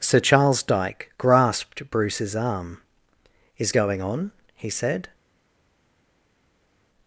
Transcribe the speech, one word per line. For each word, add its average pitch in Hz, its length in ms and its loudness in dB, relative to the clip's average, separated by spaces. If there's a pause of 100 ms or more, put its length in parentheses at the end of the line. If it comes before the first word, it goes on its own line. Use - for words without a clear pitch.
Sir - 160 4
Charles 139 440 4
Dyke - 560 -4
grasped 127 720 2
Bruce's 104 440 -4
arm. 98 440 -4 (800)
"is 113 120 -4
going 101 320 0
on?" 131 300 -6 (240)
he - 140 -10
said. 156 400 -4 (2000)